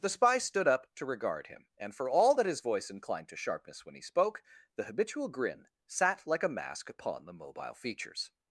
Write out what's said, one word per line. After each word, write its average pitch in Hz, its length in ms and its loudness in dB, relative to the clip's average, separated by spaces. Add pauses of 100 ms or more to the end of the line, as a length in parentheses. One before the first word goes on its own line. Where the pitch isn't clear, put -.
The 196 80 0
spy 247 300 4
stood 196 280 2
up 131 280 4
to 143 100 -8
regard 104 400 -2
him, - 220 -20 (120)
and 104 160 -10
for 131 140 -4
all 196 260 8
that 240 120 4
his 160 140 -2
voice 107 280 0
inclined 98 400 -6
to 82 60 -14
sharpness - 500 -6
when 73 80 -16
he 69 80 -16
spoke, 208 400 0 (340)
the 104 100 -4
habitual 220 420 -2
grin 104 400 -4 (180)
sat - 400 0
like 160 160 0
a 185 80 0
mask 78 400 -8
upon 73 380 -8
the 90 60 -14
mobile 73 420 -12
features. - 560 -8 (180)